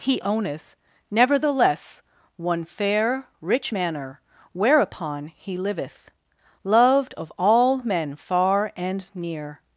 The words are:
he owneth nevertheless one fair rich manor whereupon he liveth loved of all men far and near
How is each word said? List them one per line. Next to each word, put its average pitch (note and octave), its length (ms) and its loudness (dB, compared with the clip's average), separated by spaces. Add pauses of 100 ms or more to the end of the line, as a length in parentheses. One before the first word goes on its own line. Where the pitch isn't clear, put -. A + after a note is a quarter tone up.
he C4 200 0
owneth G3+ 540 -4 (360)
nevertheless B3 880 2 (340)
one E3+ 300 -2
fair A3 640 -2 (120)
rich G#3+ 320 -2
manor D#3 520 -4 (320)
whereupon F3 840 0
he F#3 220 -8
liveth F3+ 520 -6 (540)
loved B3 520 4
of D#3+ 220 -10
all A#3+ 420 4
men F3 360 -4
far F#3+ 600 0
and F#3 360 -6
near D#3 480 -8 (160)